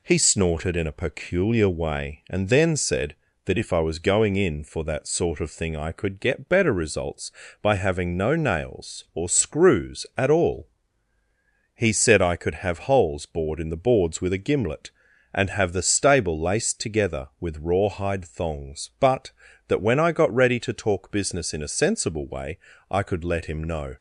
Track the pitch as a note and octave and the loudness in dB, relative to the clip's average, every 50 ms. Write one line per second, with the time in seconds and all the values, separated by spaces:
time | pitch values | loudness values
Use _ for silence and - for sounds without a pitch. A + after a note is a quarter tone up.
0 | _ - F3 E3 - - - G#2+ F#2+ F2 E2+ E2 - F#2+ D#2+ F2 D#2+ D#2 - - | _ 2 2 4 4 2 2 4 2 2 2 0 -2 -2 -2 -2 -4 -4 -6 -6
1 | F2 D#2 _ - - - F2+ F2 F#2 A2 A#2+ A2+ G#2 F#2+ F2 D#2+ E2 D#2 D2 C#2+ | -6 -6 _ -8 -12 -4 -2 0 0 2 2 2 2 2 2 0 -2 -2 -2 -4
2 | C#2+ C#2 D2+ _ _ - - F#2 F#2+ F#2 B2+ C#3+ E3 E3 D#3+ - - - - B1+ | -6 -8 -10 _ _ -6 -4 -4 0 2 4 4 4 2 0 -2 -2 -2 -2 -2
3 | C#2 D2+ - _ _ _ _ _ _ - F#2 A#2 A2 - F#2 E2+ D#2+ D#2+ D#2+ E2 | -2 -6 -8 _ _ _ _ _ _ -2 -2 -2 0 0 0 0 0 0 -4 -2
4 | E2 G2 F#2+ A2 A2+ G#2 F#2+ G2 G2+ F2 D2+ D2+ D2 - - D#2+ D#2 D#2 D#2 D2 | 0 2 2 4 2 2 2 0 0 0 -2 -6 -10 -8 -8 -6 -4 -4 -6 -6
5 | _ - - - F#2 E2+ E2 - E2+ D#2 - - E2+ E2 D#2+ D2+ D2+ E2 E2+ - | _ -6 -4 -2 -2 -2 -2 -4 -6 -8 -6 -6 -6 -6 -4 -4 -6 -6 -6 -4
6 | - G2 F#2+ G2 - A#2 C#3 - C3 _ F3+ F#3+ G3 D#3+ A2 F2 D#2+ D2 - D2 | -6 -6 -6 -2 -2 -2 -2 -2 -2 _ 2 4 4 4 2 0 -2 -2 -4 -6
7 | C2 C#2+ - - - - _ - - - - _ - G#2 G#2 F2+ G2 G2 F2+ F#2 | -6 -6 -8 -10 -16 -16 _ -18 -20 -20 -20 _ 0 0 2 2 2 0 0 0
8 | F2+ F2 F2 F2+ G2 A#2+ D#3 E3+ D#3 B2+ F#2 D#2 C2+ C2 - - - - - - | -2 -2 0 0 0 0 0 0 2 0 0 0 -2 -6 -12 -16 -16 -16 -16 -18
9 | - _ _ - E2+ - - - - - - D3 F3+ F#3 C3+ F2 C2+ C2 C2+ - | -18 _ _ -6 -4 0 2 2 0 2 4 6 6 6 6 4 0 -6 -10 -12
10 | - - _ - C3 C3+ D3+ E3+ D#3+ E2+ - - - _ _ _ _ _ _ _ | -14 -8 _ -2 2 4 4 4 4 2 0 -4 -12 _ _ _ _ _ _ _
11 | _ _ _ _ _ _ _ _ _ _ _ _ _ _ _ - A#2 A2+ G#2 - | _ _ _ _ _ _ _ _ _ _ _ _ _ _ _ 2 2 2 2 4
12 | - - A2 G2 F#2+ F2 F2 - - G2+ D#2+ - - F2+ E2+ - - - C#3 C3 | 6 6 8 8 6 4 2 0 -2 -4 -4 -2 -4 -4 -4 -4 0 2 4 4
13 | G2+ D#2 C#2+ D2 - _ _ E2+ D#2+ D#2 D#2 E2 E2 D#2+ E2 D#2+ - B2 B2 G#2 | 4 2 -2 -8 -12 _ _ -4 -2 -2 -2 -4 -4 -6 -6 -2 2 4 4 4
14 | F2 E2 E2 - F2+ F2+ G2 F#2+ G2 - D3 C#3+ A2 D#2+ C#2+ - - - _ _ | 4 2 0 -2 -2 -2 -2 -2 0 -2 0 0 0 -4 -6 -8 -12 -20 _ _
15 | _ _ _ _ _ _ - - G2 - - G#2 F#2+ F2 E2+ F#2 - - - - | _ _ _ _ _ _ -2 -2 -2 0 0 0 0 0 0 -2 0 0 0 4
16 | - C3+ C#3 C3+ G2+ F2+ D#2+ D#2 D#2 F2 G2+ A2 - - - _ - A2 G2+ G#2+ | 4 4 4 4 2 0 -2 -2 0 0 0 0 -2 -4 -6 _ -8 -2 0 0
17 | G#2 F2+ D#2 C#2 C2+ - _ _ F2 E2+ D#2 D2+ D2+ E2+ F2 F#2+ G#2 G2+ - - | 0 0 -2 -6 -10 -10 _ _ -8 -8 -6 -6 -2 0 2 2 2 2 0 -4
18 | G2 G2 G2 F#2+ E2+ - _ - F2+ E2 D2+ C#2+ C#2 C2+ C#2+ - - - _ _ | -4 -4 -4 -6 -8 -12 _ -6 -6 -4 -4 -8 -10 -14 -12 -14 -14 -16 _ _
19 | C3+ C3 C3 - _ - _ _ - - - _ _ - G#2+ - F#2 A2 B2 D3 | 2 2 2 0 _ -18 _ _ -20 -20 -20 _ _ -2 -2 0 2 2 2 2
20 | D#3+ E3+ D#3 - D#3+ - G#2 B2 B2+ B2 B2 A#2 - - G#2+ - - A2 G2+ - | 2 0 2 2 2 2 4 4 4 4 2 -2 -4 -6 -8 -4 -2 -2 -2 -2
21 | - _ - G2+ F#2+ - - F2 E2 - - D#2 D2+ D2+ - - D3 F3+ A3+ - | -4 _ -4 -2 -2 -2 -4 -6 -6 -6 -6 -6 -8 -6 -2 0 0 0 0 -2
22 | - - D#2+ D2+ C#2+ C2 B1+ C2 C#2 C#2+ E2+ _ _ - - _ _ _ - G2 | -4 -4 -4 -4 -8 -8 -8 -8 -8 -8 -10 _ _ -20 -20 _ _ _ -2 -2
23 | G2+ - G2 E2+ D#2+ F2 E2+ E2 - - D2+ D#2 D#2+ D#2+ E2 D2+ C#2+ C2+ C2 _ | -2 -2 -6 -4 -2 -2 -2 -2 -4 -6 -6 -6 -4 -4 -4 -6 -6 -8 -10 _